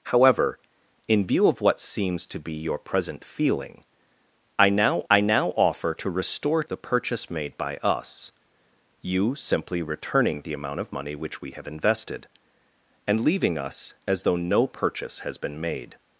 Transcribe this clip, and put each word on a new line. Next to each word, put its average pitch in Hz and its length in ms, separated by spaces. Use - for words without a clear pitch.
However, 120 560
in 104 180
view 156 220
of 139 140
what 104 180
seems 92 480
to - 120
be 78 140
your 78 240
present 85 460
feeling, 101 600
I 101 120
now 110 400
I 104 120
now 113 360
offer 85 380
to - 180
restore 147 520
the - 140
purchase - 520
made 76 280
by 71 260
us, - 500
you 95 320
simply 92 480
returning 78 600
the 78 100
amount 71 280
of 80 120
money 73 220
which 78 260
we 69 120
have 71 140
invested, 78 600
and 110 140
leaving 127 380
us - 360
as 98 160
though 90 140
no 98 300
purchase - 540
has 71 160
been 76 240
made. 69 360